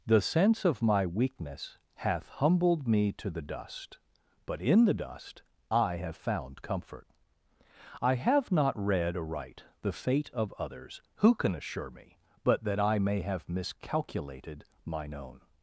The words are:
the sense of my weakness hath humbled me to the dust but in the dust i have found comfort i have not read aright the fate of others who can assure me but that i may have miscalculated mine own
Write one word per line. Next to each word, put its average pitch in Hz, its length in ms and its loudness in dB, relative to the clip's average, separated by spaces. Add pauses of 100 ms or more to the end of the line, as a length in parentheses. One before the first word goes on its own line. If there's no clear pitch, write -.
the 110 140 6
sense 202 440 2
of 151 160 2
my 104 240 4
weakness 87 720 -4 (200)
hath 90 300 -2
humbled 165 600 2
me 104 260 4
to - 160 -8
the 82 120 -6
dust - 580 -10 (480)
but 80 120 -4
in 160 260 4
the 175 100 2
dust 65 480 -10 (260)
i 98 280 2
have 85 180 -6
found 71 480 -6
comfort - 440 -8 (920)
i 127 140 2
have 226 380 2
not 139 260 2
read 92 380 2
aright 78 480 -6 (160)
the 101 120 0
fate 139 400 -2
of 110 240 -4
others - 460 -10 (140)
who 226 180 8
can 104 180 0
assure 76 380 -6
me - 260 -20 (280)
but 113 180 4
that 104 160 -2
i 104 220 2
may 101 220 0
have 95 260 -4
miscalculated 78 1120 -6 (220)
mine 76 300 -6
own 65 260 -12 (220)